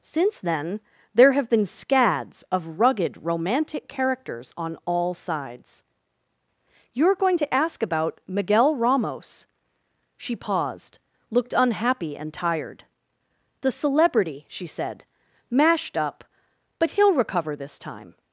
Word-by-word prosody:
Since 370 Hz, +7 st, -1 dB
then, 170 Hz, +3 st, -3 dB, 0.3 s
there 255 Hz, +5 st, +9 dB
have 275 Hz, -2 st, 0 dB
been 225 Hz, -3 st, +3 dB
scads 245 Hz, 0 st, +1 dB
of 165 Hz, -2 st, -3 dB
rugged, 230 Hz, -7 st, +3 dB
romantic 185 Hz, -, -2 dB
characters 260 Hz, -, -4 dB
on 165 Hz, -1 st, -6 dB
all 175 Hz, 0 st, 0 dB
sides... 145 Hz, -8 st, -8 dB, 1.1 s
You're 335 Hz, +11 st, +4 dB
going 375 Hz, -1 st, +2 dB
to 295 Hz, -5 st, 0 dB
ask 305 Hz, -2 st, 0 dB
about 160 Hz, -6 st, -1 dB
Miguel 210 Hz, -, +3 dB
Ramos." 250 Hz, +1 st, -1 dB, 0.7 s
She 240 Hz, -, -5 dB
paused, -, -, -4 dB, 0.3 s
looked 245 Hz, +1 st, 0 dB
unhappy 235 Hz, -, +1 dB
and 155 Hz, 0 st, -9 dB
tired. 170 Hz, -1 st, -4 dB, 0.8 s
"The 265 Hz, -, +1 dB
celebrity," 240 Hz, -, +1 dB
she 180 Hz, -, -8 dB
said. 165 Hz, -, -7 dB, 0.5 s
"Mashed 315 Hz, +5 st, +3 dB
up. -, -, -4 dB, 0.5 s
But 330 Hz, -1 st, +2 dB
he'll 405 Hz, -1 st, +5 dB
recover 175 Hz, -, -1 dB
this 140 Hz, 0 st, -11 dB
time. -, -, -12 dB
225 Hz, 120 wpm, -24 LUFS, 170-275 Hz, 1.1 s, there